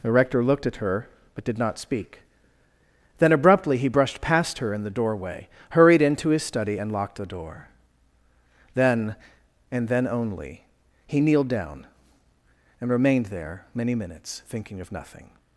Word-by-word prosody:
The 115 - -2
Rector 125 0 +4
looked 140 +2 +1
at 125 - -3
her, 100 +2 -4 0.3
but - - -12
did - - -4
not - - -3
speak; - - -8 1.0
then 160 -1 +6
abruptly 160 -2 +6
he 135 +2 -1
brushed 135 -2 +1
past 165 +1 +1
her 110 -5 -3
in 105 0 -6
the 105 - -6
doorway, 100 -4 -5 0.2
hurried 165 -1 +8
into 150 +2 +2
his 155 0 +2
study 105 -1 -4
and 105 +2 -6
locked 100 -1 -5
the 100 - -9
door. 80 -3 -14 1.1
Then, 115 -4 +1 0.6
and 120 -2 -3
then 125 +1 +1
only, 115 -6 -6 0.4
he 145 - -1
kneeled 150 -2 +3
down, 85 - -6 0.9
and 120 0 -5
remained 125 -2 +2
there 85 -1 -11
many 120 0 -2
minutes, 85 -8 -9
thinking 105 -4 -10
of 90 - -14
nothing. - - -14
120 Hz, 160 wpm, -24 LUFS, 100-140 Hz, 1.1 s, hurried